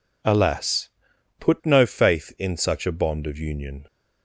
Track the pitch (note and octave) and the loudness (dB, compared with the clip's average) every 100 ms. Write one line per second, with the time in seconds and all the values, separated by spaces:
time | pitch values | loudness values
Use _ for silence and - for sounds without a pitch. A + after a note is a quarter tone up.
0 | _ _ A2 G#2+ F2+ C#2+ - - - _ | _ _ 0 2 2 0 -6 -6 -8 _
1 | _ _ _ _ - E3 D#3 C#3 B2 - | _ _ _ _ 0 0 2 4 4 4
2 | G#2+ E2 - - F#2+ E2+ - D#2+ F2+ E2 | 2 2 -4 -8 -6 -4 -4 -2 -4 -2
3 | E2 D2+ D2+ D2 D#2 D2+ C#2 C#2 C#2+ _ | -2 -2 -6 -6 -6 -6 -8 -12 -18 _
4 | _ _ | _ _